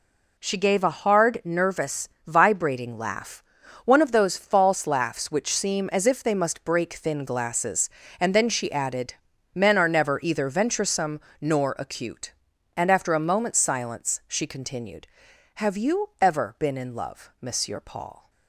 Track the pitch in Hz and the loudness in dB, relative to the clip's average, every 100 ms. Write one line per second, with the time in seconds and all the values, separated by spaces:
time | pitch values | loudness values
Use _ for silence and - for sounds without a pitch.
0 | _ _ _ _ - 196 196 196 185 - | _ _ _ _ -6 0 2 2 0 0
1 | 202 208 226 226 170 170 190 180 139 - | 4 6 6 2 -4 0 0 -2 -6 -6
2 | - _ - 165 190 196 165 123 120 110 | -10 _ 2 6 6 4 -2 -2 -8 -6
3 | 110 92 - - _ _ - - - 277 | -6 -8 -12 -18 _ _ -20 -8 4 4
4 | 311 226 190 - - 202 190 190 - 139 | 6 4 2 -2 2 4 4 2 -2 -2
5 | 117 - - 151 - - 196 196 190 190 | -2 -4 -4 -4 -2 -2 -2 -2 -2 2
6 | 202 269 240 196 165 - - 170 170 - | 2 0 -2 -2 -2 -4 -2 0 -2 -6
7 | 160 147 135 123 117 117 117 87 - - | -4 -4 -4 -4 -4 -4 -4 -4 -4 -8
8 | - - 180 202 233 - - 143 135 127 | -20 -2 2 2 2 -2 -4 -4 -4 -4
9 | 123 - _ _ _ 180 202 202 165 165 | -8 -12 _ _ _ 0 4 4 4 4
10 | 143 139 165 151 135 147 233 - 202 - | 2 -2 -2 -2 -2 0 0 -2 -2 -2
11 | 156 151 _ _ 147 151 139 - 135 - | -4 -8 _ _ 0 0 0 -4 -10 -8
12 | 117 - - _ _ _ _ - 175 190 | -10 -10 -18 _ _ _ _ -2 2 2
13 | 185 160 160 202 160 - - 131 120 117 | 2 0 0 0 0 -2 0 -2 -4 -8
14 | - - _ - 156 135 127 127 113 82 | -6 -8 _ -6 -6 -8 -8 -8 -10 -14
15 | - _ - _ _ - 214 190 247 370 | -20 _ -20 _ _ -4 -4 -2 -2 -2
16 | 415 _ 185 151 104 - 151 135 123 117 | -4 _ 2 4 -4 -2 -4 -4 -8 -8
17 | 71 - - _ 123 - - 104 - - | -10 -10 -20 _ -8 -8 -6 -8 -10 -14
18 | - - _ _ | -14 -18 _ _